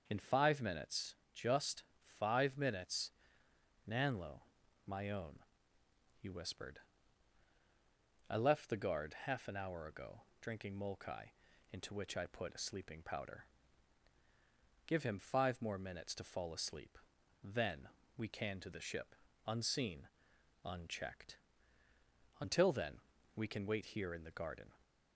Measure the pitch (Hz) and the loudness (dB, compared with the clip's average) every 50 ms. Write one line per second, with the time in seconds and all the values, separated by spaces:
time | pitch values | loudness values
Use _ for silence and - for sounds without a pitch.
0 | _ - 107 101 - - 127 131 143 151 151 139 120 101 87 76 67 - - - | _ 0 -2 -2 2 4 6 8 8 8 6 6 2 0 0 0 -2 -2 -2 -2
1 | - - - _ _ _ _ - - 117 127 147 - - - - - _ _ _ | -2 -4 -10 _ _ _ _ 0 4 6 6 6 4 0 -4 -4 -8 _ _ _
2 | _ - - - 107 104 117 127 139 135 131 143 143 131 107 90 90 - - - | _ -20 -2 0 2 4 6 6 6 4 4 2 2 2 2 0 -4 -2 -2 -2
3 | - - _ _ - - - - _ _ _ _ _ _ _ - _ - 110 123 | -2 -4 _ _ -20 -20 -20 -20 _ _ _ _ _ _ _ -14 _ 0 2 4
4 | 139 143 127 98 85 76 - - - - _ _ - - _ _ _ - 98 98 | 4 4 2 0 -2 -6 -8 -10 -16 -20 _ _ -20 -20 _ _ _ -4 -2 0
5 | 101 101 104 196 87 76 71 - - _ _ _ _ _ _ _ _ _ _ _ | 0 0 0 0 -2 -4 -10 -14 -20 _ _ _ _ _ _ _ _ _ _ _
6 | _ _ _ - - 98 90 87 82 - - - - 65 73 - - _ _ _ | _ _ _ -10 -8 -6 -6 -4 -4 -4 -6 -6 -8 -10 -10 -14 -20 _ _ _
7 | _ _ _ _ _ _ _ - - _ _ _ _ _ _ _ _ _ _ _ | _ _ _ _ _ _ _ -20 -20 _ _ _ _ _ _ _ _ _ _ _
8 | _ _ _ - - - - 110 117 139 151 - - - 120 101 104 98 85 76 | _ _ _ -20 -8 -2 2 6 6 6 6 6 4 -2 -2 0 2 2 2 2
9 | 73 78 - - - 143 131 120 - - 101 98 98 95 90 85 78 78 - - | 0 -4 -8 -6 -2 -2 -2 -2 -2 -6 -4 -4 -4 -4 -4 -6 -6 -8 -8 -10
10 | 65 52 - - - - - - - 117 113 107 - 101 98 101 101 101 98 - | -10 -10 -12 -16 -18 -20 -20 -10 -6 -6 -6 -6 -6 -6 -4 -2 -2 -4 -4 -4
11 | - - 64 53 - 110 _ _ - - - - - _ - 92 - - 101 101 | -6 -6 -6 -6 -8 -14 _ _ -20 -20 -20 -20 -16 _ -10 -10 -8 -6 -4 -4
12 | 95 - - 98 87 - - - 92 85 - - - - - 98 90 - 82 82 | -4 -2 -2 -2 -2 -4 -4 -6 -6 -6 -4 -6 -6 -4 -4 -6 -6 -6 -12 -10
13 | 80 - - 71 69 - - - - - - - - - - - _ _ _ _ | -6 -4 -4 -4 -4 -6 -10 -14 -16 -20 -20 -20 -20 -20 -20 -20 _ _ _ _
14 | _ - _ - - - - - - _ _ _ - - _ - _ - 160 160 | _ -20 _ -20 -20 -20 -20 -20 -20 _ _ _ -20 -20 _ -18 _ 2 2 4
15 | 143 123 104 95 - - - 131 135 131 123 - 117 110 101 95 95 92 90 85 | 4 2 0 -2 -4 2 4 6 6 6 4 2 -2 -2 -2 -2 -4 -6 -6 -6
16 | - - - - 98 - - - 90 82 80 78 - - - 76 - - _ - | -6 -6 -6 -6 -6 -4 -2 -2 -2 -2 -2 -2 -4 -4 -4 -6 -10 -12 _ -20
17 | - _ _ _ _ _ _ _ - 101 101 120 113 101 80 71 62 - - - | -20 _ _ _ _ _ _ _ -12 -2 2 2 2 2 0 -4 -10 -16 -18 -20
18 | - - - - 113 104 - - 113 104 95 92 - 95 82 80 - - - 78 | -20 -14 -4 -4 -4 -4 -2 -2 -2 -2 -2 -4 -6 -8 -8 -6 -6 -4 -4 -4
19 | - - - - - - - _ - - 113 117 117 - - 151 127 101 82 69 | -4 -6 -14 -20 -20 -20 -20 _ -4 -2 -2 0 0 0 0 0 0 -2 -4 -8
20 | - - _ _ - - - - _ _ _ _ - - 92 90 82 80 - - | -12 -16 _ _ -20 -20 -20 -20 _ _ _ _ -6 -6 -4 -4 -6 -6 -6 -4
21 | - 60 - _ - - - - _ _ _ _ - - - - - - - _ | -4 -6 -6 _ -16 -18 -18 -20 _ _ _ _ -20 -20 -20 -20 -20 -20 -20 _
22 | - _ _ _ - - - - 147 98 - - 180 196 139 113 82 73 64 57 | -20 _ _ _ -20 -20 -8 -8 -4 2 6 8 8 8 8 4 -2 -2 -4 -10
23 | - - _ _ - - _ 113 110 104 - 110 98 98 110 110 - - - 107 | -18 -20 _ _ -20 -10 _ -2 -2 0 0 -2 0 2 0 0 0 -4 -4 -2
24 | 98 87 85 85 80 82 - - 90 80 69 - 52 50 - - - _ _ _ | -2 0 -2 -4 -6 -8 -6 -4 -4 -4 -4 -6 -10 -16 -18 -20 -20 _ _ _
25 | _ _ _ | _ _ _